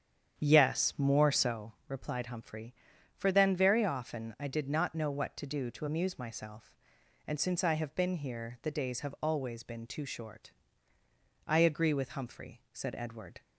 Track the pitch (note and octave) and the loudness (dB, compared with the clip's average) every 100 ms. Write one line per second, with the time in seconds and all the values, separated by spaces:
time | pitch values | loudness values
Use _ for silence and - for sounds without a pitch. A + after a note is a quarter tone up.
0 | _ _ _ _ D3 D3+ B2+ B2 - - | _ _ _ _ 6 8 6 2 -4 0
1 | C#3 C#3 D3 - B2 A2+ G#2+ - _ C3+ | 2 4 4 4 0 -2 -8 -16 _ -8
2 | - B2 A#2 A#2 - A2 A#2 _ - - | -4 -4 -4 -8 -8 -10 -12 _ -20 -20
3 | _ _ G3 F#3+ G3 F3+ F#3+ A3+ G3+ C3+ | _ _ 2 6 4 6 6 6 2 0
4 | A#2 A#2 A2+ - C#3+ D3+ C3+ D3+ F3 E3 | -4 -6 -6 -6 -2 -2 0 0 0 0
5 | D3+ C#3+ C3+ - C#3 D3 B2 - D3+ D#3 | -2 0 -4 -4 -6 -2 -4 -4 -2 0
6 | F#3 - A#2+ - G#2+ G#2+ - _ _ _ | 0 -2 -8 -8 -10 -12 -18 _ _ _
7 | _ _ - D3 F#3 F3+ F3 D#3 D3+ - | _ _ -6 -2 0 0 2 0 -2 0
8 | F3+ F3 C#3 A#2 A#2 B2 D3+ D3 B2+ B2 | 0 0 -4 -4 -8 -6 -4 -2 -2 -4
9 | C#3+ - D#3 D#3 B2+ A#2 - A#2 A#2 - | -6 -2 -2 0 -2 -6 -8 -10 -8 -6
10 | C#3+ - A2 - - _ _ _ _ _ | -6 -8 -10 -12 -20 _ _ _ _ _
11 | _ _ _ _ - D#3+ E3 D3+ D#3+ C#3+ | _ _ _ _ 0 4 4 4 2 2
12 | C3 C#3 B2 - - - _ - B2+ - | 0 -4 -6 -8 -16 -16 _ -8 -6 -4
13 | A#2 A2+ F#2 - _ | -8 -8 -12 -16 _